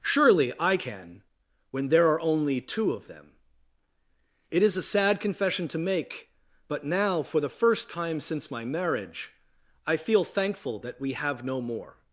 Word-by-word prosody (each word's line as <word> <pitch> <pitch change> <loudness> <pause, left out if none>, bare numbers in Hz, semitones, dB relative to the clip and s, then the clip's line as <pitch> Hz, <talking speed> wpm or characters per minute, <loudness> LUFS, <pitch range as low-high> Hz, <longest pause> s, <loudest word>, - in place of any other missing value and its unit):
Surely 280 - +5
I 190 - +3
can, 95 - -8 0.5
when 135 0 -4
there 165 +1 +6
are 155 +1 +2
only 150 -5 0
two 220 - -1
of - - -11
them. - - -19 1.2
It 175 +4 +2
is 205 -3 +6
a 185 - +1
sad 205 -1 +5
confession 190 -3 -1
to 160 - -3
make, 175 -1 -4 0.4
but 145 -1 -6
now, 180 +1 +1
for 155 +1 -1
the 145 - -2
first 230 -1 +2
time 170 -2 -4
since 150 -1 -3
my 115 -3 -7
marriage, 165 +7 -4 0.5
I 160 +1 +1
feel 185 +4 +2
thankful 195 - -3
that 125 +2 -11
we 135 -1 -4
have 140 -2 -4
no 130 0 -4
more. 120 -2 -9
160 Hz, 170 wpm, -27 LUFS, 135-190 Hz, 1.2 s, there